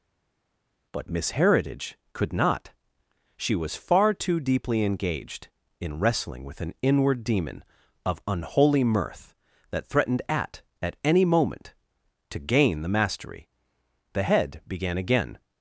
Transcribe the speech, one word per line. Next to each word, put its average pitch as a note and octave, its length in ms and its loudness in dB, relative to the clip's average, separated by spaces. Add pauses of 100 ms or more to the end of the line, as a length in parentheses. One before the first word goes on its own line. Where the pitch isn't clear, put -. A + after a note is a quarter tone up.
(920)
But - 180 -6
Miss E2+ 220 -2
Heritage A#2+ 680 0 (160)
could - 180 -2
not C3 400 -2 (680)
she - 160 0
was D#2+ 200 -2
far G3+ 400 2
too E3+ 240 -2
deeply B2 440 0
engaged F#2 680 -4 (300)
in D#2 200 -6
wrestling E2 440 -2
with C#2 160 -12
an E2 220 -6
inward C3+ 420 2
demon F2 400 -2 (400)
of F2+ 240 -4
unholy C#3 560 2
mirth G#2+ 520 -2 (340)
that F2 160 -4
threatened B2+ 420 0
at - 360 -4 (180)
at F2 240 -4
any F3 180 4
moment E3+ 520 0 (560)
to - 80 -8
gain F2+ 420 2
the E2 80 -4
mastery. G2+ 580 -2 (680)
The G2 100 -2
head G2 440 0
began F2+ 300 -4
again. F#2 400 -2 (240)